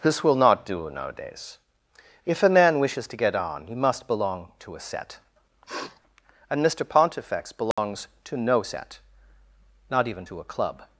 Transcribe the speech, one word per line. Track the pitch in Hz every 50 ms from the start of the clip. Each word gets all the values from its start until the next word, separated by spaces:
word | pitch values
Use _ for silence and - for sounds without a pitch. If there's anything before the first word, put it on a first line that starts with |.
This | - 160 151 - -
will | 160 139
not | 131 131 120 101 - -
do | 104 95 85 80 78
nowadays. | 69 69 67 67 - - 67 - - - - - - _ _ _ _ _ _ _ _ - _ _ _ _ _
If | - 165 -
a | - 190
man | 185 185 175 170 156 143
wishes | 139 131 - 131 113
to | - -
get | 113 117 104 92
on | 98 90 82 76 71 78
he | 90 117
must | 123 135 131 123 - -
belong | - 117 107 104 98 92 90 87 - _ _
to | - 104 85
a | 76
set, | - - - - - - - - _ _ _ _ _ _ _ _ _ - - - - - _ _ _ _ _ _ _ _ _ _ _ _
and | 143 147 151
Mister | 160 - - 135
Pontifex | - - 151 160 170 - - - - 98 87 - - -
belongs | - 113 110 107 110 104 104 101 - - - _ _ _
to | - 151
no | 127 113 120 127 117
set, | 98 - - 67 - _ - - _ _ _ _ _ _ _ _ _ _ _ _ _ _ _ _ _ _
not | 131 127 120
even | 120 101 87 90
to | - 95 85
a | 80
club." | - - - 107 82 67 - - _ _